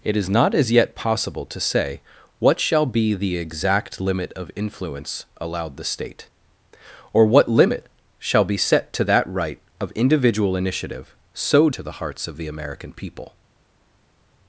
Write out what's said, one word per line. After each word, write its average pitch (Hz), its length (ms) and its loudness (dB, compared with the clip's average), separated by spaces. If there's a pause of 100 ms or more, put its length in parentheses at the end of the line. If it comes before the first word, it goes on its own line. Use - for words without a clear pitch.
It 104 140 0
is 95 120 0
not 139 260 2
as 127 160 2
yet 117 240 4
possible 92 500 -4
to - 140 -14
say 71 420 -2 (380)
what 135 200 4
shall 151 280 2
be 110 260 2
the 92 240 -2
exact 85 640 -2
limit 95 320 -2
of 90 220 -8
influence 85 720 -8 (140)
allowed 82 380 -6
the 80 60 -12
State, - 440 -8 (880)
or 110 140 8
what 120 200 6
limit 117 400 2 (300)
shall - 260 2
be 98 140 -2
set - 360 0
to - 100 -2
that 98 280 2
right 82 300 -4 (180)
of 95 120 -4
individual 117 640 2
initiative 90 600 -6 (200)
so 156 340 4
to 131 160 -4
the 73 100 -8
hearts - 320 -8
of 76 100 -12
the 78 120 -8
American 76 440 -10
people. - 440 -12 (1120)